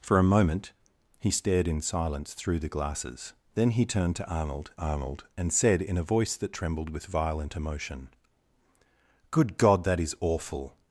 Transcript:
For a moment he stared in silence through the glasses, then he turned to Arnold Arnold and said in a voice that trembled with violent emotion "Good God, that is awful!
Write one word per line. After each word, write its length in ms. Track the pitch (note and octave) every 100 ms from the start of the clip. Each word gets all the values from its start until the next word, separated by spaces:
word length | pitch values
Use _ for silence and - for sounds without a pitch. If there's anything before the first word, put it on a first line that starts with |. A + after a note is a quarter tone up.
For 160 | - F#2+
a 60 |
moment 500 | F#2 G#2 F2+ E2+ - _ _ _ _ _
he 120 | G#2
stared 360 | - G#2 F#2 E2+
in 120 | D#2
silence 540 | - F2+ E2 C#2+ D2
through 260 | - - E2
the 100 | D#2
glasses, 640 | D2 D2 C#2+ B1 B1 - _ _
then 180 | - A#2+
he 140 | A2+
turned 300 | A#2+ G#2 F2
to 120 | F2 -
Arnold 440 | E2 D#2 C#2 - -
Arnold 460 | D#2+ D2 C2 C#2 - -
and 140 | F2
said 300 | - A#2+ F2+
in 160 | F#2 F2
a 60 |
voice 340 | E2 A2 A2 -
that 160 | G2+
trembled 380 | - E2 D#2 D#2
with 160 | D#2 -
violent 500 | D#2+ D#2+ D#2 D2 E2
emotion 540 | D2+ D2 - C2 C2 _ _ _ _ _ _ _ _ _ _ _ _
"Good 260 | D#3 B2+ F2+
God, 280 | A2 G2
that 140 | F2+ F2
is 160 | D#2+ -
awful! 560 | F2 E2 - D2 C2+ _ _